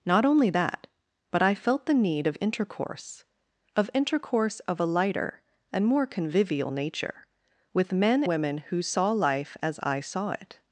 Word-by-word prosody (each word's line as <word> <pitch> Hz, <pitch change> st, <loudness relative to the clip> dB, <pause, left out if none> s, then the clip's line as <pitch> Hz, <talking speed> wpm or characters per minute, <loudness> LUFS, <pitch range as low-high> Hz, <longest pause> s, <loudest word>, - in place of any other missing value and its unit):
Not 180 Hz, +6 st, +5 dB
only 280 Hz, -5 st, +6 dB
that, 175 Hz, -1 st, -1 dB, 0.4 s
but 175 Hz, -, +1 dB
I 190 Hz, +2 st, +5 dB
felt 255 Hz, +6 st, 0 dB
the 310 Hz, -, +3 dB
need 165 Hz, -, +2 dB
of 150 Hz, -, -1 dB
intercourse 215 Hz, 0 st, -5 dB, 0.5 s
of 210 Hz, +1 st, +2 dB
intercourse 260 Hz, -6 st, 0 dB
of 180 Hz, -1 st, -4 dB
a 170 Hz, -, +2 dB
lighter 180 Hz, +3 st, -1 dB, 0.3 s
and 195 Hz, -, +1 dB
more 275 Hz, +4 st, +4 dB
convivial 165 Hz, -, 0 dB
nature 140 Hz, +3 st, -5 dB, 0.5 s
with 185 Hz, 0 st, +1 dB
men 220 Hz, +9 st, +4 dB
women 150 Hz, -3 st, 0 dB
who 175 Hz, -1 st, -1 dB
saw 185 Hz, +3 st, +1 dB
life 145 Hz, -9 st, 0 dB
as 155 Hz, -1 st, -3 dB
I 140 Hz, 0 st, -1 dB
saw 190 Hz, +7 st, -4 dB
it. 195 Hz, -, -10 dB
190 Hz, 160 wpm, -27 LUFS, 165-220 Hz, 0.5 s, only